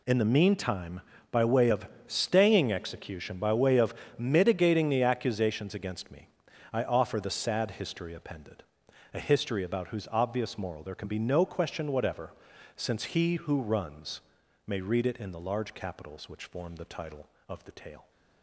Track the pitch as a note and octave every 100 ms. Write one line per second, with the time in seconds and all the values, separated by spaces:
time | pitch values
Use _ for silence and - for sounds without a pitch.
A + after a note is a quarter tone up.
0 | - B2+ A2 C3+ F#3 G3 - G2 E2+ F2+
1 | - - _ A#2 A#2 C3 B2 G2+ - -
2 | - - - F#3 G3+ G#3+ C3 F#2 - F#2
3 | - F#2 - F#2 G#2+ A2+ C3 B2+ A2+ -
4 | - - A#2+ D#3 G3 F#3 F3 E3 D3+ C3
5 | B2 B2 C3 G#2 A2 - G2+ G2+ F#2 F2+
6 | - C#2 - _ _ - - A2+ A#2+ B2
7 | B2 A2+ F#2+ - - A2 G#2+ F#2 F#2 -
8 | E2+ E2 - D#2 D2 - _ _ _ -
9 | - G2 - C#3+ - G#2+ F2+ F#2 F2+ G#2+
10 | - A2 A#2+ A#2+ A2 - F#2+ D#2 F2 F#2
11 | G2 G#2+ A2+ C#3+ F#3 - D#3+ - D3+ C3
12 | G#2+ E2 D#2+ - - - - - - A2
13 | - E3+ E3+ E3+ - C#3+ A2 G#2+ E2 D2
14 | D#2 - _ _ _ _ - G2 F#2+ A#2+
15 | A#2+ A#2+ G2 F2 F2 G#2 G#2+ - F#2 -
16 | - D2+ - D#2+ - F2+ F2 E2 E2 -
17 | D#2+ D2+ C#2+ _ - F2+ - - E2 D2
18 | _ _ _ _